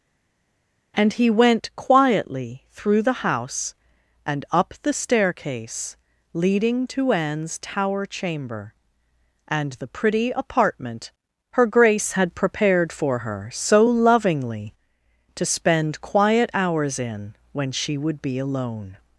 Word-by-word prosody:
And 210 Hz, 0 st, +3 dB
he 240 Hz, +2 st, +3 dB
went 235 Hz, 0 st, +4 dB
quietly 135 Hz, -, +2 dB
through 210 Hz, +1 st, +1 dB
the 255 Hz, 0 st, 0 dB
house 140 Hz, -, -3 dB, 0.5 s
and 145 Hz, -2 st, -4 dB
up 180 Hz, +4 st, +1 dB
the 295 Hz, -, 0 dB
staircase 155 Hz, -, -2 dB, 0.4 s
leading 205 Hz, +8 st, 0 dB
to 265 Hz, -1 st, 0 dB
Anne's 160 Hz, -3 st, -3 dB
tower 200 Hz, 0 st, -3 dB
chamber, 130 Hz, -, -8 dB, 0.7 s
and 150 Hz, -2 st, -3 dB
the 135 Hz, +2 st, -12 dB
pretty 220 Hz, -, 0 dB
apartment 180 Hz, -, -2 dB, 0.4 s
her 250 Hz, -1 st, +5 dB
Grace 215 Hz, -2 st, +4 dB
had 185 Hz, -2 st, 0 dB
prepared 185 Hz, -3 st, +1 dB
for 135 Hz, -6 st, -2 dB
her 105 Hz, -1 st, -9 dB
so 210 Hz, +1 st, +5 dB
lovingly 190 Hz, -, +2 dB, 0.6 s
to 180 Hz, -, -4 dB
spend 160 Hz, -4 st, +1 dB
quiet 215 Hz, +3 st, +3 dB
hours 155 Hz, -8 st, -1 dB
in 105 Hz, -3 st, -8 dB, 0.2 s
when 140 Hz, -2 st, -4 dB
she 145 Hz, +3 st, -3 dB
would 150 Hz, 0 st, -4 dB
be 130 Hz, -3 st, -4 dB
alone. 120 Hz, -8 st, -6 dB
170 Hz, 120 wpm, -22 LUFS, 130-215 Hz, 0.7 s, her